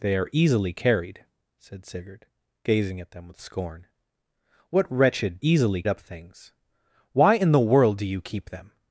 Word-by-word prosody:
"They 100 -2 -1
are 95 - -3
easily 125 - +1
carried," 95 -4 -2 0.3
said 95 +9 -19
Sigurd, 95 +2 -15 0.4
gazing 100 -4 -1
at 90 0 -16
them 85 0 -18
with 90 - -24
scorn; 90 -1 -11 0.8
"what 190 -1 0
wretched 120 -8 0
easily 120 - +1
up - - -2
things! 85 +2 -19 0.6
Why 210 +2 +6
in 190 -7 +2
the 145 - +6
world 120 -3 +4
do 105 - -6
you 95 -1 -6
keep 100 +2 -10
them?" 95 +3 -17
100 Hz, 160 wpm, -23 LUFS, 90-125 Hz, 0.8 s, Why